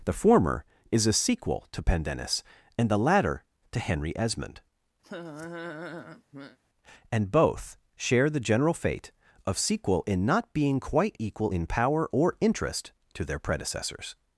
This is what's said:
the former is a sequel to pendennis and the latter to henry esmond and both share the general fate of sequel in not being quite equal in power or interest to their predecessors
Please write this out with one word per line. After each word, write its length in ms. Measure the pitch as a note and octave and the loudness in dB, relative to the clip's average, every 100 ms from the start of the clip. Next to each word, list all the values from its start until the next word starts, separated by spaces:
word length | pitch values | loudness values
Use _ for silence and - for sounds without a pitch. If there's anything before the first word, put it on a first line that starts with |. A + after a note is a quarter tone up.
the 80 | - | -4
former 520 | F2 G3+ A3+ E2 A#1 - _ _ | 2 6 6 6 0 -6 _ _
is 160 | A2+ A2 | 2 4
a 60 | |
sequel 540 | G2+ - B3 - A#1+ - | 2 0 0 -2 -4 -6
to 100 | - | -2
pendennis 640 | - E2+ D2 C2 - - - - _ - | 2 2 0 -6 -6 -6 -8 -20 _ -2
and 120 | A#2 | 2
the 80 | G#2 | 4
latter 460 | B2+ G3 F2+ C2 _ _ _ | 4 4 2 -4 _ _ _
to 80 | B2 | -6
henry 340 | - D#2+ D#2 - | -2 -2 -2 -2
esmond 440 | A2+ - - - _ _ _ _ _ F#3 E3+ D3 E3 E3+ E3+ D3+ E3+ E3+ C#3+ D#3+ _ C#3 C#3 A#2+ _ _ - - _ | -4 -4 -8 -14 _ _ _ _ _ -14 -14 -14 -12 -12 -12 -12 -12 -14 -16 -20 _ -18 -18 _ _ _ -20 -20 _
and 200 | A2+ G2 | -2 2
both 460 | D3+ B2 - - - _ _ | 4 2 0 -14 -20 _ _
share 340 | - B2 D3 | 2 4 4
the 100 | D3+ | 0
general 340 | A2 A2 D3+ | 0 2 2
fate 380 | E3 - C2 - _ _ _ - | 0 -2 -4 -10 _ _ _ -4
of 120 | F#2+ | -2
sequel 460 | - A3 - F2+ - | -2 -2 2 0 2
in 200 | F#2 G#2 | 0 2
not 260 | G3+ - | 0 0
being 280 | D3+ C#3+ C3+ | 0 2 0
quite 360 | - C#3 G#3 - | 0 0 0 -4
equal 340 | A2 - G#2+ | -8 -2 0
in 180 | F2+ E2 | 0 0
power 420 | - B2 D#3 D#3+ | 0 2 0 0
or 260 | B2+ E3+ - | 2 2 2
interest 520 | A3 - B1 - - _ _ | 0 0 -4 -6 -12 _ _
to 100 | - | -8
their 140 | D2+ D2 | -6 -4
predecessors 800 | - D#2+ - - - - - - _ | -4 -4 -4 -8 -8 -12 -16 -18 _